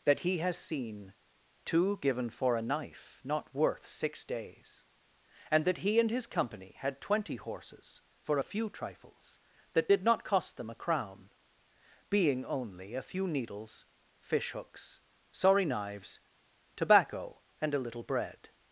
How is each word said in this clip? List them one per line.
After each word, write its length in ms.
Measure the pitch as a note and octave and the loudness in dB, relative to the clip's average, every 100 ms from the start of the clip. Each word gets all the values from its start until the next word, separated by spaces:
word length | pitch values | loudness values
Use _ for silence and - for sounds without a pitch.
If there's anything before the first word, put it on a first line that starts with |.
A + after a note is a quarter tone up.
that 160 | - C#3+ | 4 2
he 180 | F3+ F3+ | 2 0
has 180 | F3+ E3+ | 0 2
seen 560 | - D3+ A#2 G#2 F#2+ - _ _ _ _ | 2 0 -4 -8 -14 -18 _ _ _ _
two 340 | - E3 F#3+ G3+ | 0 2 2 2
given 280 | C#3 B2 A#2+ | 0 0 -4
for 280 | - C3 A#2 | 0 2 2
a 60 | |
Knife 580 | A2+ D3 C#3+ - - - | 0 -4 -4 -12 -18 -14
not 280 | C3 D3 - | -4 -4 -4
worth 320 | C3+ D3+ - | 2 2 2
six 400 | - - D3+ - | -4 -2 -2 -4
days 640 | - A#2+ G2+ F#2 - - - _ _ _ _ - - | -6 -6 -8 -14 -12 -12 -14 _ _ _ _ -20 0
and 140 | D#3 | 2
that 140 | D#3+ E3+ | 2 0
he 200 | F#3 A3 | 2 2
and 120 | A#3 | 2
his 160 | A#3+ - | -2 -2
Company 480 | F3+ B2+ G2+ F#2+ - | -2 -2 -6 -14 -6
had 240 | C3+ C#3 | -6 -6
twenty 340 | - G#3+ G#3 | -2 -2 -2
Horses 680 | A#2+ A#2 G2 - - - - _ _ | -6 -6 -6 -8 -10 -10 -10 _ _
for 160 | - C#3+ | -2 -2
a 60 | |
few 260 | - G#3 A3 | 0 -4 -4
Trifles 720 | - G#2 F#2 - _ - - _ _ _ | -6 -10 -10 -20 _ -12 -12 _ _ _
that 160 | E3 D#3+ | -2 4
did 160 | G3 | 4
not 220 | G3 G#3+ | 6 2
cost 320 | - F#3+ - - | 2 2 2 -4
them 140 | A2+ | -10
a 40 | |
Crown; 540 | A#2 - D#3 G2+ F#2+ G2+ _ _ _ _ _ - - _ | -6 -2 0 -2 -12 -20 _ _ _ _ _ -20 -20 _
being 380 | G#3 E3 C3 B2 | 4 4 2 -2
only 480 | C#3+ A#2 F2+ F#2+ | -4 -4 -8 -8
a 80 | B2 | -8
few 260 | - F#3 F#3+ | -6 -4 -2
Needles, 560 | D3 A#2 G2+ A2 - - _ _ _ | -2 -2 -8 -6 -6 -8 _ _ _
Fish 320 | - D3+ - | -2 0 0
Hooks, 480 | A2 - - - - _ _ _ | -8 -10 -8 -8 -10 _ _ _
sorry 360 | - F#3+ G3 F3 | 4 6 6 2
Knives, 520 | A2+ G2+ G#2 - - _ _ _ _ _ | 0 -4 -6 -6 -8 _ _ _ _ _
Tobacco, 680 | - D#3+ G#3 D#3+ G2+ F2+ - _ _ | -6 6 6 6 -6 -8 -12 _ _
and 140 | D3+ C#3 | 0 0
a 40 | |
little 220 | A#2+ A#2 | -2 -6
Bread. 480 | A2+ C3 F#2+ - - _ _ | -2 -2 -2 -10 -20 _ _